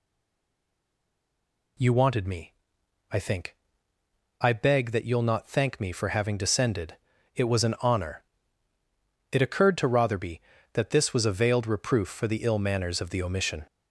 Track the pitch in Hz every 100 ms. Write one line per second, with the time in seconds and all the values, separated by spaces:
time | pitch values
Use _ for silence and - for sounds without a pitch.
0 | _ _ _ _ _ _ _ _ _ _
1 | _ _ _ _ _ _ _ _ 123 120
2 | 135 117 92 87 - _ _ _ _ _
3 | _ 104 - 95 - _ _ _ _ _
4 | _ _ _ _ 123 113 139 139 120 113
5 | 113 120 117 113 - - 139 - 95 -
6 | 98 107 104 101 98 - 123 90 80 -
7 | _ _ _ - 120 120 113 107 123 117
8 | 80 - _ _ _ _ _ _ _ _
9 | _ _ _ 135 131 - 196 180 139 120
10 | 117 101 90 85 _ _ _ - 113 151
11 | - 123 110 92 120 123 113 104 - 120
12 | 92 - 110 110 117 107 101 98 90 87
13 | 90 95 90 92 - 80 - _ _